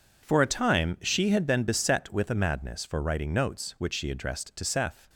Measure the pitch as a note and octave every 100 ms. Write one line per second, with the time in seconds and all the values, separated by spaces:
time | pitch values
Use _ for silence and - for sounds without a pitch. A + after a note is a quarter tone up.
0 | _ _ - D3+ C3+ - B3 F#2+ E2 F2+
1 | - - G3+ G#3 D3 B2 A2+ A2+ - C3+
2 | - G#2 G#2 A2 F2+ C#2 C2 A#1+ - D#2
3 | D2+ D#2 D2 F#2+ A#2+ - - - F2 -
4 | D2 C2 C2+ - - - - C3+ A2 -
5 | -